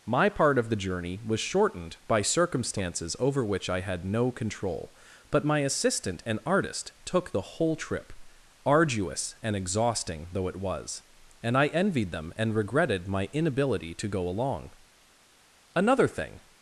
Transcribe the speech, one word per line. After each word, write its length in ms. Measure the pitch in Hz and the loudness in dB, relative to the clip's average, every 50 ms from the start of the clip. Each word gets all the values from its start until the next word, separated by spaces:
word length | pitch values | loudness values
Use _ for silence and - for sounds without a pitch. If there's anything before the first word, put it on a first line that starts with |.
| _ | _
My 240 | 107 120 135 180 208 | 0 2 4 4 4
part 280 | 202 - 170 147 139 | 4 4 4 6 6
of 140 | 127 113 110 | 4 4 2
the 40 | 113 | 0
journey 440 | 101 95 95 90 87 85 87 92 104 113 | 0 0 -2 -2 -2 -4 -4 -6 -6 -2
was 160 | 110 110 147 | -2 -2 0
shortened 580 | - - - 190 214 - - 90 82 82 - - - | -2 0 2 4 4 2 2 -4 -10 -10 -12 -16 -2
by 160 | - 113 107 98 | 2 2 2 4
circumstances 920 | - - 165 175 170 - 131 113 - - 107 95 87 82 - 85 85 - - | 2 2 2 2 2 2 -2 -2 -2 -2 -2 -2 -2 -4 -4 -6 -6 -2 0
over 260 | 120 139 139 143 120 | 0 2 2 2 0
which 240 | 101 101 90 - - | 2 0 0 0 -2
I 120 | 90 92 | -2 -2
had 220 | 90 101 92 87 87 | -2 -4 -4 -4 -2
no 280 | 95 101 117 123 127 | -2 0 2 2 0
control, 640 | 120 - 120 104 - - - 95 78 - - - - - - - - - - - | 0 -2 -4 -4 -4 -4 -4 -4 -4 -4 -8 -12 -16 -20 -20 -20 -20 -20 -8 0
but 160 | - 151 - | 0 2 2
my 140 | 147 151 151 | 2 2 2
assistant 640 | 139 139 - - - 254 262 - - 101 90 - - | 2 0 0 0 0 0 0 0 -4 -4 -6 -6 -4
and 140 | 117 110 107 - | -4 -4 -4 0
artist 500 | 160 185 190 131 73 - - - - - - - | 0 0 0 0 -2 -6 -8 -10 -10 -16 -14 -10
took 300 | - - 180 180 - - | -2 -2 -2 -2 0 -4
the 240 | 101 - - - | -4 -4 -4 -2
whole 180 | - 165 160 160 | 0 0 0 0
trip, 400 | - - - 101 78 - - - - - - - - - - - - - | -2 -4 -4 -4 -6 -6 -10 -16 -16 -16 -18 -20 -20 -20 -20 -20 -4 2
arduous 720 | 127 143 156 170 151 120 107 95 76 67 - - - - - | 4 6 6 6 4 2 -2 -2 -2 -4 -6 -8 -8 -10 -6
and 140 | - 110 104 | -4 -2 -2
exhausting 760 | 98 92 90 95 107 113 120 110 - - - 85 76 82 87 | -2 -2 -2 0 2 2 2 0 0 -4 -6 -8 -8 -10 -6
though 140 | 90 98 92 | -4 -2 -2
it 120 | 90 - 92 | -2 -4 -4
was, 440 | 98 92 87 69 58 - - - - - - - - - - - | -4 -4 -4 -4 -6 -10 -12 -12 -14 -20 -20 -20 -20 -20 -18 -6
and 160 | - 117 120 135 | -2 0 2 4
I 80 | 147 143 | 2 4
envied 440 | 143 165 190 214 170 127 107 87 | 2 2 2 2 2 2 0 0
them 200 | 82 85 78 82 - | -4 -8 -8 -8 -4
and 180 | - 113 113 107 | -2 -2 2 2
regretted 540 | 110 107 98 113 147 180 165 104 92 87 98 | 0 0 2 2 0 2 2 0 -2 0 -2
my 200 | 98 95 98 - | -2 -2 -2 -2
inability 640 | - 151 160 160 123 131 143 135 107 87 80 82 85 | -2 0 0 0 2 0 0 0 0 -2 -4 -8 -8
to 120 | - - 104 | -6 -4 -2
go 200 | 101 95 90 87 | -2 -2 -2 -2
along. 460 | 90 104 127 139 113 78 62 - - - - _ _ _ _ _ _ _ _ _ _ _ _ _ _ _ _ _ _ | -2 -2 -2 -2 -4 -6 -8 -14 -18 -20 -20 _ _ _ _ _ _ _ _ _ _ _ _ _ _ _ _ _ _
Another 320 | 165 196 226 269 262 175 | 2 4 4 6 6 4
thing 360 | 127 - - 78 57 50 - - - _ _ | 4 2 -4 -6 -6 -10 -18 -20 -20 _ _